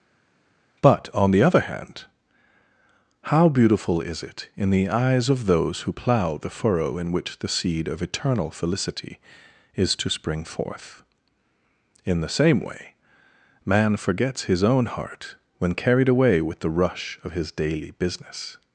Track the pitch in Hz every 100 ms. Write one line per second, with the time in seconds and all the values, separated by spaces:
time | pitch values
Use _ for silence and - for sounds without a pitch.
0 | _ _ _ _ _ _ _ _ 143 101
1 | - 104 98 95 147 185 - 78 - -
2 | - _ _ _ _ _ _ _ _ _
3 | _ _ - 151 170 131 113 104 - 85
4 | 80 82 - - - - 98 95 95 110
5 | 131 127 120 131 104 82 78 87 - -
6 | - 120 87 73 98 - 117 87 76 82
7 | 85 85 - - 104 - 90 82 78 82
8 | 90 - 139 117 78 - 85 95 - -
9 | - - _ - - _ _ - 90 -
10 | 92 - - 78 82 - - - - -
11 | _ _ _ _ _ _ _ _ _ _
12 | - 87 78 - 160 120 - - - _
13 | _ _ _ _ _ _ - 101 107 101
14 | - 90 127 - - 90 101 131 113 -
15 | - - - - _ _ 90 87 123 123
16 | 131 127 127 85 80 - 82 80 90 -
17 | - - 92 85 78 - 78 78 82 -
18 | 90 - - - - - _